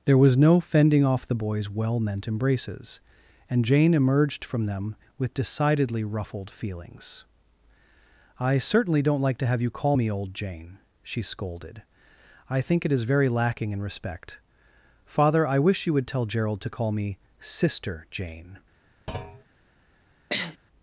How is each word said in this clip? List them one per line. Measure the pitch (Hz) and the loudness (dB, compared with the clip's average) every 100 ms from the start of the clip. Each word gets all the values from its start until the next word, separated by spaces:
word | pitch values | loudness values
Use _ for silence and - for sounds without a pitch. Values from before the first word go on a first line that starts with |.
There | - 135 | 6 6
was | 139 127 | 6 8
no | 151 175 | 6 6
fending | - 156 151 147 | 4 4 6 6
off | 139 127 - | 4 0 -2
the | |
boy's | 120 107 107 101 | -4 -2 -4 -4
well | 101 113 120 | -4 -2 0
meant | 107 101 113 | -2 -4 -4
embraces, | 107 131 131 - - - - _ _ _ _ _ | -2 0 0 -4 -10 -14 -18 _ _ _ _ _
and | 123 | 0
Jane | 113 143 160 | 4 6 6
emerged | 160 131 139 147 - | 4 4 4 2 -2
from | - 120 | -6 -4
them | 104 98 104 107 _ - | -2 -4 -8 -10 _ -8
with | 123 | -6
decidedly | - 123 - 151 147 131 113 | -4 -6 0 0 2 0 -2
ruffled | 107 107 98 104 95 | -4 -6 -6 -10 -12
feelings. | - 107 87 87 - - - - _ _ _ _ _ _ _ _ _ _ _ | -10 -10 -10 -14 -16 -16 -16 -18 _ _ _ _ _ _ _ _ _ _ _
"I | 127 135 | 0 0
certainly | - 220 196 151 | 2 0 2 2
don't | 143 143 | 2 0
like | 135 127 | 0 0
to | |
have | 127 123 | -2 0
you | 120 | -2
call | - 143 | -2 0
me | 143 110 | 2 0
old | 101 98 | -2 -6
Jane," | 95 101 82 85 95 _ _ | -8 -8 -10 -14 -20 _ _
she | - - | -10 -8
scolded. | 101 - 95 87 82 107 _ _ _ _ _ - _ | -8 -8 -8 -8 -12 -16 _ _ _ _ _ -20 _
"I | 131 | -4
think | - 175 | 0 -2
it | 165 | 0
is | 135 | -2
very | 113 139 135 | 0 2 2
lacking | 117 117 - 107 | 2 -2 -2 -6
in | 101 | -4
respect. | 101 - 98 82 - - _ _ _ _ _ _ | -6 -8 -10 -12 -16 -20 _ _ _ _ _ _
Father, | _ - 147 160 | _ 2 2 4
I | 143 139 | 2 2
wish | 160 196 | 2 2
you | - | 0
would | 143 127 | 0 0
tell | 135 113 | -4 -2
Gerald | 113 107 107 | -2 -2 -4
to | 120 | -8
call | - 113 | -4 -4
me | 107 101 95 _ _ | -2 -4 -8 _ _
Sister | - - 165 - - 80 - | -10 -2 -2 -2 -8 -10 -12
Jane." | - 87 80 87 98 _ _ _ _ - - - - _ _ _ _ _ _ _ _ _ - 170 151 _ _ | -10 -10 -12 -18 -20 _ _ _ _ -12 -12 -14 -20 _ _ _ _ _ _ _ _ _ -6 -6 -12 _ _